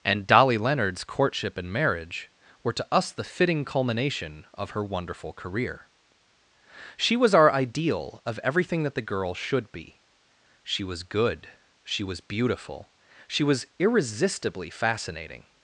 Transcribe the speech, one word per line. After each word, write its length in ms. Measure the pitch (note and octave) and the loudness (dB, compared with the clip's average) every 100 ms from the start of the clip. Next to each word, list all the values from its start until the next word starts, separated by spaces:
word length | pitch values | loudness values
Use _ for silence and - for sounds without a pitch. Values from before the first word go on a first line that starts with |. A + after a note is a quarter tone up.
And 220 | G2+ G2+ | 0 -2
Dolly 320 | G2 A2+ C3 A2+ | 8 8 10 4
Leonard's 460 | A#2 C#3+ G2+ F2+ | 0 0 -2 -2
courtship 540 | - - C3+ - G#2 F#2 | -8 0 0 0 -6 -6
and 140 | F2+ | -6
marriage 600 | G#2+ D3+ E2+ E2 - - _ - _ | -2 -2 -2 -6 -12 -14 _ -20 _
were 100 | B2 | -6
to 120 | - - | -4 0
us 200 | E3 - | 0 0
the 120 | - | -8
fitting 420 | A2 - F3 D#3+ | -10 0 2 2
culmination 800 | C3+ C3+ B2+ A2+ C#3 - D#2+ D2+ - | 0 0 0 0 -2 -4 -10 -12 -18
of 180 | - G2+ | -10 -6
her 120 | G#2+ | -4
wonderful 500 | G#2 F#2 F2 E2+ D#2 | -4 -4 -6 -10 -12
career. 540 | - F#2 G2 A2 D2+ - _ _ _ _ _ _ _ _ - - - | -10 -6 -4 -6 -8 -18 _ _ _ _ _ _ _ _ -20 -18 -4
She 180 | - | 0
was 180 | A#3+ A#3+ | 4 6
our 180 | F#3 D#3 | 8 8
ideal 720 | C3+ B2+ D3 E3 F#2+ C2+ - | 6 0 0 0 -2 -4 -8
of 140 | - A2 | -8 -4
everything 400 | B2+ D#3+ F3 E3 | -2 0 0 -2
that 120 | D3 | -2
the 60 | - | -4
girl 320 | A2 G2 F#2 | -4 -4 -4
should 380 | F2+ - C3+ G#2+ | -4 -2 -2 -2
be. 280 | E2+ D#2 _ _ _ _ _ _ _ | -14 -16 _ _ _ _ _ _ _
She 200 | - - | -8 -6
was 200 | F#2 F2 | -6 -8
good, 440 | F2+ G2+ A2+ D#2+ - - _ _ | -2 2 2 0 -12 -20 _ _
she 200 | - - | -8 -4
was 160 | F#2+ F2+ | -4 -6
beautiful, 680 | _ G#2 A#2+ F#2+ - C#2 - _ _ - - | _ 0 0 0 -6 -14 -16 _ _ -20 -6
she 160 | - | 0
was 220 | D3 C3 - _ | 2 2 -2 _
irresistibly 920 | F#3+ A#3+ B2+ G#2+ F#3+ - A2 F#2 E2+ | 2 4 0 0 -2 0 -6 -6 -10
fascinating. 760 | - A2+ A2+ - D#2 D#2 A#1+ - _ | -2 -2 0 -6 -10 -12 -16 -20 _